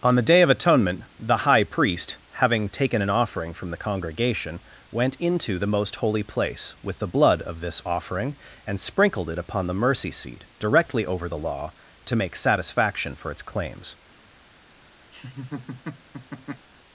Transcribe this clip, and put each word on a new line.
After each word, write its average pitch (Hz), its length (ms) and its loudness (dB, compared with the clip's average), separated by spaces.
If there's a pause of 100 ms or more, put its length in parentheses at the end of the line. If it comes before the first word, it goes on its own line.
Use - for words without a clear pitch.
On 123 120 6
the 123 80 4
day 165 180 8
of 165 80 6
atonement 117 540 4 (160)
the 117 260 0
high 127 180 6
priest, - 540 0 (220)
having 110 300 2
taken 127 340 0
an 101 80 2
offering 98 420 0
from 90 160 -8
the 85 140 -8
congregation, 92 760 -2 (300)
went 123 280 0
into 170 420 0
the 98 80 0
most 104 300 0
holy 107 260 0
place - 580 -4
with 101 160 -6
the 101 100 -4
blood 113 360 4
of 85 180 -8
this 85 220 -4
offering, 92 540 -4 (280)
and 104 140 -4
sprinkled 107 500 0
it 82 100 -4
upon 92 280 -2
the 92 140 -2
mercy 127 320 0
seat, - 320 -8 (120)
directly 120 480 2
over 87 220 -4
the 82 120 -4
law, 73 340 -6 (320)
to - 100 0
make 98 220 0
satisfaction 104 760 0
for - 160 -10
its 76 140 -8
claims. - 540 -6 (3000)